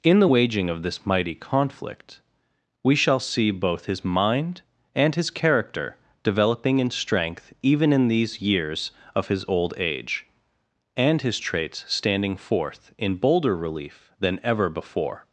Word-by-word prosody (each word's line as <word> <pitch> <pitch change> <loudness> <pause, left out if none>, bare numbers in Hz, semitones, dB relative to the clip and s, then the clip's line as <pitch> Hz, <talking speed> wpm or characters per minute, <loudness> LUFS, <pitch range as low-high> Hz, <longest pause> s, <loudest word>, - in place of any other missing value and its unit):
In 170 +4 +7
the 200 - +7
waging 120 - +4
of 85 0 -5
this 90 - -5
mighty 90 -4 0
conflict 140 - -4 0.6
we 135 +2 +6
shall 140 -2 +4
see 120 -4 +1
both 90 -3 -3
his 95 -2 -4
mind 115 - 0 0.3
and 145 +3 +4
his 170 0 -1
character 160 -1 0 0.3
developing 115 +5 +2
in 125 -1 +1
strength 85 -8 -2
even 150 +2 +4
in 130 -3 +5
these 115 -1 0
years 90 -6 -1 0.2
of - - -1
his 100 -1 -2
old 90 -2 0
age, - - -2 0.7
and 150 +5 +3
his 125 -5 -1
traits - - -4
standing 100 -2 0
forth - - -4
in 95 -2 -2
bolder 135 - +3
relief 80 -3 -9
than 95 -1 0
ever 115 -5 +1
before. 80 - -6
110 Hz, 150 wpm, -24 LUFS, 95-135 Hz, 0.7 s, In